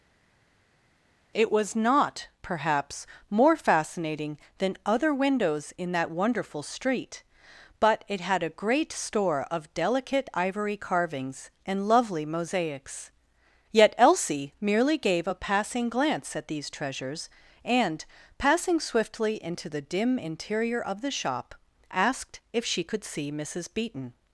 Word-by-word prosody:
It 225 0 +3
was 215 -2 +1
not, 240 +6 +3
perhaps, 155 -5 -2 0.2
more 265 +11 +6
fascinating 155 - 0 0.2
than 190 -1 -1
other 250 +10 +3
windows 260 - +1
in 180 0 -6
that 170 -2 0
wonderful 180 -5 -1
street, 265 - -4 0.6
but 220 0 +4
it 200 -1 -4
had 180 -1 0
a 160 0 -6
great 245 - +1
store 180 - 0
of 170 -1 -6
delicate 255 +9 0
ivory 205 +4 -1
carvings 150 -9 -3 0.2
and 195 +1 -2
lovely 220 -9 +4
mosaics. 165 -2 -5 0.6
Yet 215 -2 +8
Elsie 160 - +5
merely 230 +9 +3
gave 180 - +1
a 190 -1 -2
passing 210 +6 -1
glance 255 - 0
at 155 - -6
these 150 -2 -6
treasures, 140 +1 -7 0.3
and, 220 -9 +1 0.3
passing 325 +4 +3
swiftly 220 -3 -1
into 175 +1 -8
the 150 -1 -6
dim 225 - 0
interior 220 +7 -3
of 195 +1 -6
the 280 - -3
shop, - - -3 0.4
asked - - 0
if 235 +1 -1
she 180 - +1
could 210 +4 -6
see 145 -4 -6
Missus 150 +3 -7
Beaton. 135 - -6
195 Hz, 130 wpm, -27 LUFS, 160-235 Hz, 0.6 s, Yet